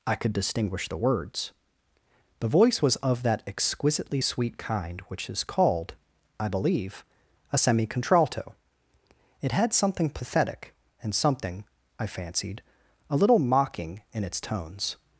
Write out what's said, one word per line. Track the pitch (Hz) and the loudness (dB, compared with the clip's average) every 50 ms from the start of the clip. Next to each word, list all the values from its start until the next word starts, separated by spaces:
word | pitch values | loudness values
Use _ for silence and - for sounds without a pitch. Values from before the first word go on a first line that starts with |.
| _ | _
I | - 110 | -2 -2
could | - - 117 101 | 0 0 0 0
distinguish | 101 98 - - 123 110 92 95 87 - | 0 -2 -2 -2 -2 -2 0 -2 -6 -6
the | - 82 | -6 -4
words. | 82 110 131 131 98 73 64 - - - - _ _ _ _ _ _ _ _ _ _ _ _ _ _ _ _ _ _ | 0 2 2 2 0 -2 -6 -8 -10 -10 -10 _ _ _ _ _ _ _ _ _ _ _ _ _ _ _ _ _ _
The | - | -2
voice | 113 123 170 226 254 - - | 2 6 6 6 6 6 4
was | - 131 - | 2 2 2
of | - - 131 123 123 120 | 2 0 0 0 2 2
that | 117 110 - - | 2 2 2 -2
exquisitely | - - - - - - _ - 147 151 - - - 143 135 | -12 -6 -4 -4 -4 -4 _ 0 0 0 0 -4 -4 -2 -2
sweet | 120 - - - 120 117 - | -2 -2 0 -2 -2 -2 -2
kind | - - - 113 101 85 85 87 95 - | -8 -4 -2 -2 -2 -2 -4 -8 -10 -10
which | - - - - - | -10 -10 -10 -8 -8
is | 101 - - | -6 -6 -6
called, | - - - 185 139 90 82 82 - - _ _ _ _ _ _ _ _ - | -4 2 4 4 4 4 0 -4 -8 -14 _ _ _ _ _ _ _ _ -6
I | 107 | -4
believe, | 104 95 95 104 - 196 123 92 98 - - - _ _ _ _ _ _ _ _ _ | -2 -2 0 0 0 0 0 -2 -6 -10 -14 -20 _ _ _ _ _ _ _ _ _
a | - | -2
semi | - - 131 117 113 110 | 2 2 4 4 2 2
contralto; | 107 - 127 123 - 190 175 160 - - - - - - _ _ _ _ _ _ _ _ _ _ _ - _ _ _ _ _ | 0 -2 -4 2 4 4 4 4 2 -2 -8 -10 -10 -16 _ _ _ _ _ _ _ _ _ _ _ -20 _ _ _ _ _
it | - 131 107 | -4 -2 2
had | 160 220 226 | 2 2 2
something | - - 202 196 185 - 165 147 | 2 2 2 0 2 0 0 0
pathetic, | 147 - 120 - - 165 127 - - - - - _ _ _ _ _ _ | 0 -6 -10 0 2 2 2 2 -2 -10 -16 -20 _ _ _ _ _ _
and | - 107 101 | -6 -4 -2
something, | - - 151 139 - - 90 87 98 104 _ _ _ _ _ _ | 2 2 2 2 2 -4 -6 -6 -8 -14 _ _ _ _ _ _
I | - 113 | -6 -6
fancied, | 101 - - 90 85 - - - 98 98 101 _ _ _ _ _ _ _ _ _ _ | -6 -4 -6 -8 -6 -6 -6 -6 -6 -8 -10 _ _ _ _ _ _ _ _ _ _
a | 151 | 2
little | 143 190 220 247 202 | 2 6 6 6 4
mocking | 139 120 131 135 139 - - - 85 80 92 104 _ _ | 4 4 4 2 2 0 -4 -8 -8 -8 -10 -12 _ _
in | - 110 101 | -4 -4 -4
its | 95 - - | -4 -6 -8
tones. | - - 110 98 82 80 95 98 - - - _ _ _ _ | -6 -4 -4 -4 -4 -8 -10 -8 -8 -8 -8 _ _ _ _